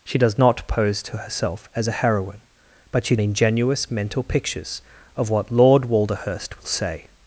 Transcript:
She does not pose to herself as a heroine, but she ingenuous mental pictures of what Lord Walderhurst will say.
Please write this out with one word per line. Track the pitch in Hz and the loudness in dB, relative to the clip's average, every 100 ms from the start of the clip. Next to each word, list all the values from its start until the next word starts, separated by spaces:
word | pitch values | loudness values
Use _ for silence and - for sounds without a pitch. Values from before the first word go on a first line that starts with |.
She | - 131 | -2 2
does | 120 104 | 2 4
not | 127 - - | 4 4 -4
pose | - 104 104 | 0 0 -2
to | - 107 | -8 -12
herself | - - 101 85 - | -10 -6 -4 -6 -10
as | - 113 | -4 -4
a | - | 0
heroine, | 120 107 95 98 _ _ _ _ _ | 0 0 -2 -10 _ _ _ _ _
but | 127 | -4
she | - 113 | 0 0
ingenuous | 104 101 110 113 123 139 - | 2 2 2 2 0 -2 -4
mental | 113 104 135 | -6 -4 -4
pictures | 127 143 - - - - - - - - | -2 -4 -4 -10 -10 -14 -16 -20 -14 -6
of | 110 | -2
what | 107 101 | -2 0
Lord | 120 127 135 | 6 8 6
Walderhurst | 123 110 107 101 - 87 - - | 4 0 0 -2 -6 -8 -10 -14
will | - | -10
say. | - 95 80 - _ | -6 -6 -8 -14 _